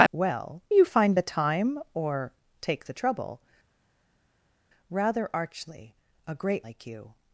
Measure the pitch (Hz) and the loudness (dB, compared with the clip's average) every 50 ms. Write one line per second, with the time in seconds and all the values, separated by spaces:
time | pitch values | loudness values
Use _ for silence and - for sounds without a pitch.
0 | - - - 151 185 185 131 110 - - - 175 _ _ 415 403 359 - - 226 | 4 4 4 2 0 0 0 -2 -6 -10 -14 -16 _ _ 6 6 6 6 6 4
1 | 208 202 190 185 175 - - 165 151 147 156 175 208 254 285 294 - _ _ 165 | 4 6 4 2 2 0 -2 0 2 2 2 2 0 -2 -2 -4 -10 _ _ -4
2 | 160 151 143 135 131 120 _ _ _ _ _ _ - - 156 - - - 131 - | -4 -2 -2 -4 -4 -8 _ _ _ _ _ _ -4 -4 -4 -4 -6 -14 -10 -4
3 | - 262 240 - 104 98 110 - _ _ _ _ _ _ _ _ _ _ _ _ | -4 -2 -2 -2 -8 -10 -10 -14 _ _ _ _ _ _ _ _ _ _ _ _
4 | _ _ _ _ _ _ _ _ _ _ _ _ _ _ _ _ _ _ 170 190 | _ _ _ _ _ _ _ _ _ _ _ _ _ _ _ _ _ _ -4 0
5 | 202 220 226 233 214 - - 165 165 156 - - - 160 160 - 110 117 _ _ | 0 0 0 -2 -4 -4 -4 -6 -6 -6 -10 -16 -16 -16 -16 -18 -18 -20 _ _
6 | _ _ _ _ _ - 156 135 - 196 202 - - 113 113 _ - 123 113 110 | _ _ _ _ _ -12 -10 -4 -2 -2 -2 -2 -4 -12 -18 _ -14 -14 -14 -14
7 | 104 110 110 _ _ _ | -14 -18 -20 _ _ _